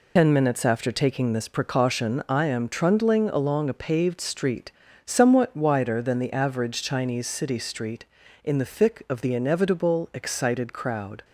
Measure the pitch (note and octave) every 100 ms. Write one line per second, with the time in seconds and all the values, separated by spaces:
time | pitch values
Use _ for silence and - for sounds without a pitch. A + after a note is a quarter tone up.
0 | _ F#3 D#3 C#3+ C3 A#2+ B2+ A2+ B2+ A2
1 | C#3 - B2 A2 - - C3 C3+ B2+ -
2 | A#2 C3 - C3+ D#3+ B2 A#2+ - E3+ G#3+
3 | A3+ A3 G#3+ D3 C#3+ D3 D3 - - D#3+
4 | F3+ E3+ - - C#3 A#2 - _ _ -
5 | - - B3 B3+ B3 D3+ D3+ C#3+ A#2+ A2+
6 | A#2+ B2 B2 C3+ C#3 B2+ A#2+ A#2+ - C3
7 | B2+ A#2+ A#2+ - C#3+ A#2+ - - A2 A#2
8 | - _ - - - C#3+ B2+ - A3 -
9 | - B2+ B2+ A#2+ B2+ E3+ F#3+ F3 E3+ E3
10 | E3 B2 - - B2+ B2 A#2 - C3 A2
11 | G2+ G#2+ -